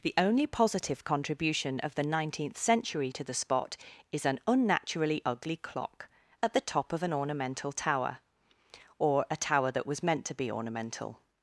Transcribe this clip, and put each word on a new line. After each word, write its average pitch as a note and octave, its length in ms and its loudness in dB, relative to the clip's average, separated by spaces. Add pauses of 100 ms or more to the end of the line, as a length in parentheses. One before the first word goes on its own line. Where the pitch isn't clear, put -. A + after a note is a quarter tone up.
The E3 140 -2
only A3+ 300 4
positive G3+ 560 0
contribution D3 760 -2
of D3+ 120 -6
the D3 100 0
nineteenth D#3 540 -2
century E3 540 2
to C3 140 -8
the B2+ 100 -6
spot - 420 0 (380)
is D3+ 120 -4
an C3+ 220 2
unnaturally F3+ 760 2
ugly D3 320 -2
clock, - 500 -8 (340)
at A3+ 120 0
the C4+ 80 4
top - 320 -2
of E3 100 -2
an F3 80 0
ornamental C#3+ 640 -2
tower, C3 460 0 (760)
or C#3+ 320 2
a D#3 60 0
tower C3+ 380 2
that B2+ 140 -2
was C#3+ 140 -4
meant E3 260 0
to C#3 80 -8
be C3 140 -4
ornamental. A2+ 680 -6 (240)